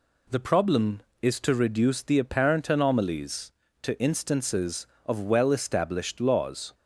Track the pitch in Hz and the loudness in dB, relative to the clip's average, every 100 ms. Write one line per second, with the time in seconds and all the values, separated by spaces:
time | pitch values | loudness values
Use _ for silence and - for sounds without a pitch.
0 | _ _ _ 127 - 170 202 131 107 104 | _ _ _ -4 2 2 4 2 2 -4
1 | _ _ 123 - - 123 120 110 123 131 | _ _ -2 0 0 2 2 4 2 2
2 | - 143 127 - 135 160 147 147 139 123 | 0 0 2 0 2 0 0 0 2 2
3 | 95 80 71 - - _ _ _ - 120 | 0 -4 -8 -12 -14 _ _ _ -6 -2
4 | 135 165 - 143 123 101 87 82 - _ | -2 -2 -2 -4 -2 -2 -2 -6 -14 _
5 | - 110 98 117 131 139 - 98 82 90 | -6 -4 2 2 2 0 -2 -2 -2 -4
6 | - - 127 113 69 67 - _ | -6 -4 0 0 -2 -10 -14 _